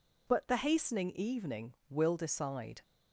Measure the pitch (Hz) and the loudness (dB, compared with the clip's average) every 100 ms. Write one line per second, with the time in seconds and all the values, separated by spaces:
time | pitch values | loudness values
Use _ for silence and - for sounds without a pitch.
0 | _ _ _ - - 240 294 320 - 220 | _ _ _ 2 2 0 4 2 2 -2
1 | 180 - 208 254 175 110 117 - _ 139 | -2 -2 -2 -2 -4 -6 -8 -14 _ 2
2 | 160 170 156 - 139 135 113 113 _ _ | 2 2 -2 -2 -4 -4 -8 -12 _ _
3 | _ | _